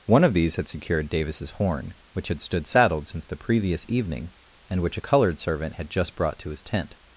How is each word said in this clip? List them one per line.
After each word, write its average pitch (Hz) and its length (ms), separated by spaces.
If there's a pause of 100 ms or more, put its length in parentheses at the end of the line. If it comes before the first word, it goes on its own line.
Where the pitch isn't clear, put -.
One 127 180
of 147 100
these 82 220
had 85 120
secured 78 420
Davis's 78 420
horn, 85 420 (200)
which - 160
had 80 120
stood 85 240
saddled 85 420
since 82 180
the - 100
previous 98 520
evening, 90 440 (380)
and 92 120
which 85 160
a - 40
colored 107 400
servant 80 360
had 78 160
just 90 240
brought 80 260
to 78 100
his 76 120
tent. 85 340 (200)